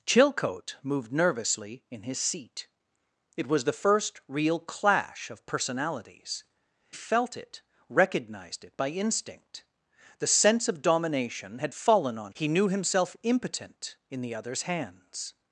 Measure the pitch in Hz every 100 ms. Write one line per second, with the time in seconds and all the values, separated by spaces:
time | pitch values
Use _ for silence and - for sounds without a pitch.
0 | - 220 277 - 120 90 - - 135 143
1 | 110 143 175 120 107 - 104 120 _ 113
2 | 123 127 - 175 110 - - _ _ _
3 | _ _ _ - 123 151 123 147 202 208
4 | - - - 139 156 170 - - 202 185
5 | 87 - - 110 - 147 - 123 156 139
6 | 101 87 - - _ _ _ _ _ -
7 | - 226 247 - - - _ _ _ 123
8 | 185 175 110 104 90 - 90 - 135 175
9 | 214 220 - 107 _ - _ _ _ _
10 | - _ 143 - 208 226 233 165 170 165
11 | 165 139 120 - 95 120 147 - - 214
12 | 135 110 101 - 151 165 202 196 180 196
13 | 180 - 226 247 - - 98 _ - -
14 | _ 131 123 113 113 127 - 175 113 92
15 | _ - - _ _